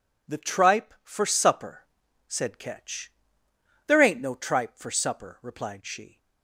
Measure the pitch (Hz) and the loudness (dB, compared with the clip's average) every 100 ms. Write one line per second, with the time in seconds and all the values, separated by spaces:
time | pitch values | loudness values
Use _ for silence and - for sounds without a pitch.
0 | _ _ - 151 - - 185 214 - _ | _ _ -14 -10 -6 4 6 6 -2 _
1 | - - 208 - 180 - 104 - _ _ | -16 -6 -2 4 2 2 -10 -18 _ _
2 | _ _ _ - 123 _ 127 - - - | _ _ _ -8 -8 _ -14 -14 -14 -14
3 | - _ _ _ _ _ _ _ - 302 | -14 _ _ _ _ _ _ _ 2 6
4 | 262 131 131 123 - 135 117 _ 117 - | 6 4 -8 -8 -2 -2 -2 _ -6 -4
5 | - 113 95 - 123 - 113 98 - - | -4 -6 -14 -16 -18 -10 -10 -10 -14 -14
6 | 107 _ _ _ | -16 _ _ _